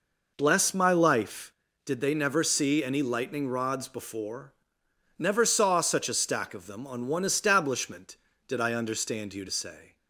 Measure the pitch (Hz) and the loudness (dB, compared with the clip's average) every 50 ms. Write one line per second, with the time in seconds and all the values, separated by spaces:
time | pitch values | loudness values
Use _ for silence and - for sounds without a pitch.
0 | _ _ _ _ _ _ _ - 143 147 170 196 - - - 190 185 180 180 170 | _ _ _ _ _ _ _ 0 4 4 4 4 2 0 2 4 4 4 6 6
1 | 165 160 143 117 101 - - - - - _ _ _ _ _ _ _ - 139 120 | 6 6 6 4 2 -2 -8 -14 -16 -18 _ _ _ _ _ _ _ -6 -4 0
2 | 139 139 151 156 143 143 123 165 156 - - - 151 139 143 156 135 127 135 147 | 0 0 0 2 0 2 2 2 2 2 0 0 2 2 2 2 0 0 -2 -2
3 | 143 120 120 117 131 - 151 147 143 127 127 127 127 131 135 135 123 - - 117 | 0 0 -2 -2 -2 -4 -4 -6 -4 -4 -2 -2 -2 -2 -2 -4 -6 -10 -10 -12
4 | - - - 113 107 104 113 135 139 143 _ _ _ _ _ _ _ _ _ _ | -12 -8 -8 -8 -6 -6 -8 -12 -14 -18 _ _ _ _ _ _ _ _ _ _
5 | _ _ _ - 151 185 208 226 226 - - - 214 190 180 170 156 - - 143 | _ _ _ -2 -2 0 2 4 2 4 4 2 4 4 4 2 2 2 0 0
6 | - - 113 - - - 131 110 98 - - 101 87 98 101 107 139 139 127 120 | -2 -2 -2 -2 -2 -2 -2 -4 -4 -8 -10 -16 -14 -14 -14 -14 -12 -10 -8 -8
7 | 120 127 151 175 190 185 - - - 208 196 196 160 139 123 - - - 107 95 | -4 -4 -2 -2 -2 -2 -2 0 2 4 4 4 4 2 -2 -2 -4 -8 -10 -18
8 | 95 - - _ _ _ _ _ _ - 131 120 117 117 117 117 113 110 110 - | -18 -20 -20 _ _ _ _ _ _ -6 -2 0 0 0 0 0 -2 -2 -2 -4
9 | - - 123 110 104 98 92 98 95 - - - - 92 80 76 80 - _ _ | -4 -4 -4 -6 -6 -8 -10 -10 -8 -6 -6 -6 -6 -8 -16 -18 -20 -20 _ _
10 | _ | _